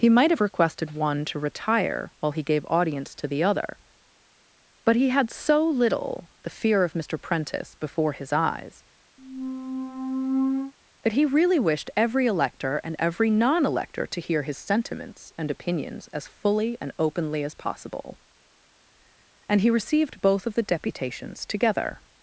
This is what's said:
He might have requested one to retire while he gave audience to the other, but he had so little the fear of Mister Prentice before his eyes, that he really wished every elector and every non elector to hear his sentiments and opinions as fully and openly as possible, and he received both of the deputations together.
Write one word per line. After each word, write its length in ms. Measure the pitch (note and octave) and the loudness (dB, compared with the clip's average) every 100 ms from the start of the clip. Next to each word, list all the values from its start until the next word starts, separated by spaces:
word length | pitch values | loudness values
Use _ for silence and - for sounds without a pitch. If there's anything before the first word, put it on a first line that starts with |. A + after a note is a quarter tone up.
He 80 | A#3 | 8
might 220 | A#3 D#4 | 6 6
have 100 | E4 | 4
requested 540 | G#3 - E3 - D3+ | 0 2 0 2 -6
one 300 | D3+ D3+ D3 | -2 0 0
to 120 | D3+ D3 | -2 -4
retire 720 | D3 - - A3+ A#2 A#1+ - _ | -4 -4 0 2 2 -2 -8 _
while 100 | D3+ | -2
he 100 | D3 | -2
gave 240 | D3 D3+ | 0 0
audience 480 | - E3 E3+ C#3+ C3+ | 2 0 2 -2 -8
to 140 | - C#3 | -8 -4
the 160 | C#3+ | 0
other, 340 | F3+ F#3+ - - _ _ _ _ _ _ _ _ _ _ | 2 0 -4 -10 _ _ _ _ _ _ _ _ _ _
but 120 | - | 2
he 140 | A3+ C4 | 4 2
had 200 | C4 A#3+ | 2 0
so 340 | - - D4+ | -2 2 4
little 640 | D#4+ C4+ A#3+ - - - E3+ _ | 4 2 2 0 -2 -8 -10 _
the 80 | - | -10
fear 340 | - A3 G#3 | -2 2 4
of 120 | F3 | 2
Mister 240 | E3 - D#3 | 0 -4 -6
Prentice 560 | - E3 D3+ - - | -2 -2 0 -6 -8
before 380 | - D3+ - D#3 | -8 -6 0 -2
his 200 | D3 C3+ | -2 -2
eyes, 500 | D3 E3 - - - _ _ _ _ C4 C4 C4 C4 C4 C4 C4 C4 C4 C4 C4 C4 C4 C4+ C4+ _ _ _ | 0 0 -2 -10 -20 _ _ _ _ -14 -8 -8 -8 -8 -8 -8 -8 -4 -2 0 2 2 0 -4 _ _ _
that 120 | A3+ | 0
he 120 | G#3+ D4+ | 2 2
really 320 | C#4 F4 F4 | 4 4 4
wished 320 | F#3 D3+ - - | 2 0 -2 0
every 320 | A#3 B3+ B3 | 2 2 2
elector 520 | F#3+ C3+ _ C3+ C#3+ | 2 0 _ -2 -2
and 100 | E3 D#3+ | -4 -2
every 280 | E3+ E3 A3 | -2 2 2
non 380 | G#3+ A#3 E4+ A#3+ | 4 4 4 2
elector 400 | B2 - - - | 0 -4 -6 -6
to 140 | - | -6
hear 240 | - D#3 | -2 -2
his 120 | C#3 C#3 | -2 -8
sentiments 800 | - G#3+ - D#2+ E2 - - - | -2 -2 0 -8 -10 -14 -18 -8
and 140 | D3+ | -6
opinions 560 | - - F3 - - - | -4 -2 -4 -4 -10 -10
as 140 | D3+ - | -10 -10
fully 500 | - G3+ G#3+ A3+ A#3+ | -4 0 0 -2 -4
and 120 | C#3+ - | -8 -2
openly 420 | D#3+ - D#3 D3+ | -2 0 -2 -2
as 140 | D3 - | -4 -4
possible, 640 | - - - - - - _ _ _ _ _ _ _ _ _ _ _ _ - | -6 -6 -8 -10 -10 -16 _ _ _ _ _ _ _ _ _ _ _ _ 0
and 140 | G#3 | 2
he 160 | A3 A3+ | 4 2
received 440 | - D4+ D#4 - | 2 0 0 2
both 240 | G3 G3 A3+ | 2 2 0
of 80 | |
the 80 | A3 | -2
deputations 840 | G#3 E3 A3 - B2+ - - - | 0 -2 -2 -4 -6 -6 -12 -12
together. 580 | - G2 A3+ - A#1+ - _ _ | -8 0 2 2 -4 -8 _ _